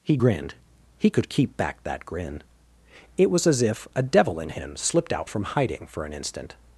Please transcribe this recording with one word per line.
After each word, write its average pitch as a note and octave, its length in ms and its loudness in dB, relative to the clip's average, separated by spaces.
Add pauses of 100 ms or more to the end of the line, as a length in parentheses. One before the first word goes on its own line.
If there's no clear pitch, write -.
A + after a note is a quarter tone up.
He D3+ 140 2
grinned. G2+ 400 2 (420)
He G#3+ 140 4
could - 180 0
keep - 280 0
back D#2+ 260 -4
that C#2 220 -6
grin. D#2 380 -8 (720)
It F#3+ 140 6
was F3 160 4
as C#3 140 4
if G#2+ 340 0
a C3 80 0
devil G#2+ 360 2
in D#2+ 120 -8
him D2 260 -10
slipped - 360 0
out D#2+ 160 -4
from - 140 -4
hiding - 440 -2
for - 180 -10
an D2+ 80 -12
instant." C#2 420 -10 (220)